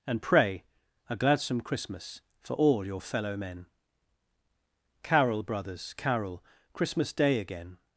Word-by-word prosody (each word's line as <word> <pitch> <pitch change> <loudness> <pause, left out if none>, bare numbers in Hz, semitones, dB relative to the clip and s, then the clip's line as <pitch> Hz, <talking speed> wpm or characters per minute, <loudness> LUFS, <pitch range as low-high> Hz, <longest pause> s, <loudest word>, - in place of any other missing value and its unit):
And 120 -3 -1
pray 95 -3 +4 0.5
a - - -3
gladsome 135 -2 +2
Christmas - - -7 0.2
For - - -8
all 140 -10 +4
your 95 -1 -6
fellow 100 +1 -4
men; 90 -3 -9 1.4
Carol, 125 -9 +4
brothers, 100 -6 -7
carol, 110 - -3 0.3
Christmas - - -1
Day 140 -5 +3
again." 90 -2 -11
105 Hz, 120 wpm, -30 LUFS, 95-130 Hz, 1.4 s, pray